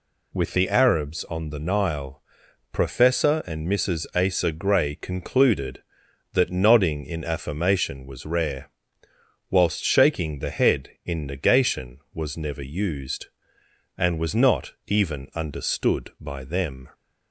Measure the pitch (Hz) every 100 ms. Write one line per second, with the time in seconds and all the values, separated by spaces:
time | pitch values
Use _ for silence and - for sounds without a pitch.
0 | _ _ _ 95 85 92 92 104 131 85
1 | 73 78 - 82 78 73 80 101 95 73
2 | 67 - _ _ _ _ _ - 85 -
3 | 127 - 147 156 - 80 80 98 - 80
4 | - 90 95 - 87 80 95 98 73 76
5 | - 92 - 127 135 78 67 65 _ _
6 | _ _ _ - 90 90 101 117 90 73
7 | 69 82 80 82 - 76 87 98 - 69
8 | 67 64 78 85 80 67 - _ _ _
9 | _ _ _ _ _ 92 85 - - -
10 | 143 - 80 71 73 - 123 73 65 _
11 | - 85 71 69 95 127 127 - 62 62
12 | _ 87 78 85 76 69 67 82 101 73
13 | 65 - - _ _ _ _ _ _ -
14 | 90 82 80 107 131 73 - _ - 104
15 | 87 73 67 82 78 71 - - 92 76
16 | - _ 73 69 65 90 82 65 64 _
17 | _ _ _